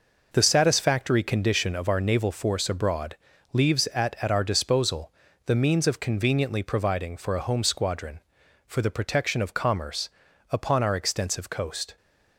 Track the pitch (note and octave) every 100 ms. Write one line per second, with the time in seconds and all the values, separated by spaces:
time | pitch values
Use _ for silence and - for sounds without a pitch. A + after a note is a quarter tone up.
0 | _ _ _ - - D3+ D#3+ - - C3
1 | - A#2+ - G#2+ A2 G#2 F#2+ F2 F#2 F#2+
2 | G2 A#2 G#2+ - A2 F#2+ - F2+ G#2 D#2+
3 | D#2 - _ _ _ A#2+ D3 C#3+ - B2
4 | A#2 - A2 G2+ G2+ G2 - B2+ B2 D#2+
5 | D2+ _ _ _ - A#2+ C#3 E3 D#3 C3
6 | - G#2+ B2 C#3 C3+ G#2+ G2 A2+ G2+ F#2
7 | F2 F2 - F#2 - B2 A2 - G2 F2
8 | D#2 D#2 _ _ _ _ _ - G#2+ -
9 | G#2 C#3+ - B2 G2 - B2+ G2+ D2 -
10 | - _ _ _ _ A2 - C3+ A2 F#2+
11 | - - F#2 - - - E2+ - - -
12 | _ _ _